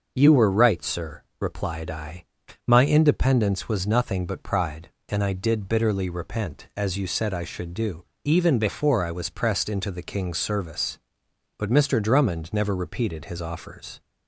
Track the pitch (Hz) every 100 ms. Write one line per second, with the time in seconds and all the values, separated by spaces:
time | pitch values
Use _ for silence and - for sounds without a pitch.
0 | _ 127 147 143 107 98 120 85 - -
1 | 80 76 _ _ 95 - 87 80 82 78
2 | 76 82 _ _ - - - 120 143 151
3 | 151 - 135 131 104 95 - 104 98 113
4 | - 95 90 92 - 98 82 78 - _
5 | - 107 101 92 110 113 95 113 113 98
6 | 92 87 82 113 95 71 - - 101 90
7 | 95 - 110 90 82 - 85 90 110 80
8 | _ _ 147 170 170 123 117 - 147 117
9 | 85 85 - - 117 98 - 101 101 90
10 | - 101 92 82 - 104 85 76 - -
11 | _ _ _ _ _ _ 104 131 143 120
12 | 104 135 120 85 82 104 104 92 87 -
13 | 110 80 - 87 82 82 - - - -
14 | _ _